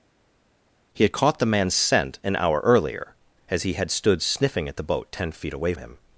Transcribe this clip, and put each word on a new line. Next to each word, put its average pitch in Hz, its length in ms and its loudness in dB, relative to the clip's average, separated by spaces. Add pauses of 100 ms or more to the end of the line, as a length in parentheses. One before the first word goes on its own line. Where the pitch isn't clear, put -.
(920)
He 110 120 4
had 101 80 2
caught 147 260 0
the 127 60 2
man's 101 300 2
scent 76 500 0
an 98 100 0
hour 78 300 2
earlier, 87 500 2 (340)
as 90 140 -2
he 92 120 -2
had 92 180 -4
stood 92 280 2
sniffing - 460 -2
at 69 80 -10
the - 80 -8
boat 76 300 -4
ten 85 180 -4
feet - 220 -8
away 80 260 -2
him. - 220 -18 (180)